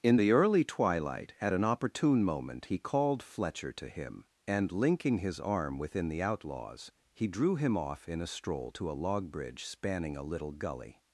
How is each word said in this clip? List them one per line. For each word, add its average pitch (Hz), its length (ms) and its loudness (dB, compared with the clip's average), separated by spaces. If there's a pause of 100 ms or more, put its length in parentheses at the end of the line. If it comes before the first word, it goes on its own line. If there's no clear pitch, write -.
In 120 140 8
the 104 160 8
early 175 320 6
twilight 80 760 0
at 101 120 2
an 92 140 4
opportune 120 580 2
moment 65 440 -2
he 95 100 -2
called 143 460 0
Fletcher 80 500 -4
to - 160 -10
him, 60 380 -10 (180)
and, 101 280 0
linking 127 460 2
his 87 200 -2
arm 78 400 -2
within 82 300 -2
the 80 120 -4
outlaw's, 69 680 -6 (220)
he 110 160 -2
drew 131 260 2
him 139 220 2
off 76 320 -4
in 82 120 -2
a 85 60 -2
stroll 67 460 -4
to 85 180 -4
a - 20 -4
log 90 380 -2
bridge 65 340 -8
spanning 85 520 -4
a 69 60 -6
little 76 280 -4
gully. 73 500 -8 (120)